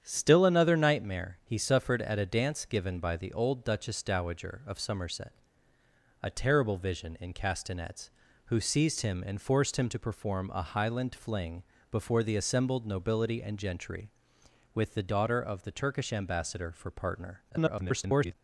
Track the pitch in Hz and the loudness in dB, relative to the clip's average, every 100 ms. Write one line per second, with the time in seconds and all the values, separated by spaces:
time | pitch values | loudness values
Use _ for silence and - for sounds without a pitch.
0 | - - - 165 185 170 165 165 151 147 | -6 0 8 8 8 6 6 6 4 2
1 | 104 92 90 92 _ 110 - 131 - 120 | -2 -6 -6 -12 _ -4 4 4 4 0
2 | 107 104 95 113 135 151 - 107 92 90 | 0 -2 2 2 0 -2 -2 -2 0 -2
3 | 85 85 92 - 120 131 120 107 - 104 | -2 -2 -4 0 0 0 -2 -2 -2 -6
4 | - 95 87 85 - - 104 98 - 101 | 0 0 0 -4 -8 -12 -10 -8 -4 -4
5 | 87 - - _ _ _ _ _ _ _ | -4 -6 -10 _ _ _ _ _ _ _
6 | _ _ 101 - 127 147 110 95 95 87 | _ _ -6 0 4 4 4 0 -2 -2
7 | 82 82 87 - 98 92 - 87 82 - | -6 -10 -10 -4 -2 -2 -4 -6 -6 -10
8 | - _ _ _ - 113 - 143 156 - | -18 _ _ _ -2 0 2 2 2 2
9 | 110 90 95 101 - 135 143 - 120 117 | -2 -2 -4 -6 0 2 2 0 -2 -2
10 | 117 - 107 95 95 92 85 104 110 120 | -6 -4 -4 -2 -2 -4 -4 -2 0 0
11 | 127 - - 107 85 85 - _ _ 110 | -4 -6 -4 -4 -4 -8 -14 _ _ -4
12 | - 117 113 107 - 127 127 131 110 98 | 2 2 4 0 2 2 2 0 -2 -2
13 | 92 110 113 117 104 104 104 90 - 90 | 0 0 0 -2 -4 -4 -4 -4 -8 -10
14 | 107 _ _ _ - _ _ 113 107 - | -10 _ _ _ -20 _ _ -2 0 -2
15 | 95 101 110 120 - 98 - - 139 139 | 0 2 2 0 0 -6 -8 -4 -2 -2
16 | - 107 95 87 85 90 85 - - - | -4 -4 0 -2 -2 -6 -8 -8 -12 -4
17 | 92 90 - 90 _ - 160 104 92 - | -4 -4 -10 -14 _ 0 0 0 -2 -2
18 | 98 135 107 - | 2 2 2 -4